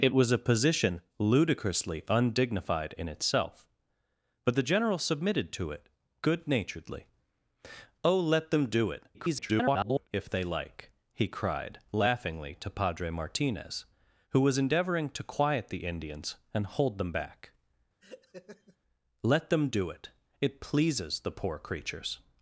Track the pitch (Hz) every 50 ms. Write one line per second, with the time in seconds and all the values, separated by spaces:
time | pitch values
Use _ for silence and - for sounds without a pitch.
0 | 135 131 - 131 127 117 123 117 - - 120 110 120 156 165 - - 95 87 85
1 | _ _ _ _ 104 104 117 139 165 160 139 - - 104 85 - - - 82 78
2 | - - 107 117 123 120 110 123 131 120 110 92 - - 87 80 78 76 - -
3 | 82 82 76 - - - - 123 82 - - - - _ _ _ _ _ _ _
4 | _ _ _ _ _ _ _ _ _ 123 123 135 127 120 175 214 233 226 196 160
5 | - - 160 143 170 202 208 165 95 80 - - 92 76 73 - _ _ _ _
6 | _ _ _ _ - 151 165 170 - 151 143 117 90 - - 82 - - - -
7 | - _ _ _ _ _ _ _ _ _ _ _ - - - - - _ _ _
8 | - 165 185 190 175 156 160 160 160 - 160 151 143 113 107 117 113 95 71 -
9 | - - _ - - - 147 - - - 107 107 117 - 139 - - 104 131 135
10 | _ _ - 101 - - - 95 92 87 85 78 69 - - - - _ _ _
11 | _ _ _ - 113 95 - - - 92 78 71 67 - - - _ _ - 104
12 | 101 117 123 - - 87 80 80 73 71 71 _ - - - - 101 92 85 -
13 | 90 82 82 82 80 76 - - 147 139 110 78 - - - - - _ _ _
14 | _ _ _ _ _ _ - 135 135 139 127 135 135 131 147 170 180 185 175 165
15 | 151 135 - - - - - - 147 147 151 123 101 - - 87 90 87 85 82
16 | 80 76 73 76 - - - - _ _ - 107 104 98 - - 143 131 104 95
17 | 92 87 80 82 71 71 - _ - - _ _ _ _ _ _ _ _ _ _
18 | _ - - - _ _ - 185 _ - 202 _ _ - _ _ _ _ _ _
19 | _ _ _ _ - 110 139 160 - - 170 156 147 135 113 104 92 82 76 -
20 | - - _ _ _ _ _ _ 139 143 - - - - - 147 160 165 143 -
21 | 87 76 - - - 87 - - - 92 78 73 - - 92 73 - - - 80
22 | - - - - _ _ _ _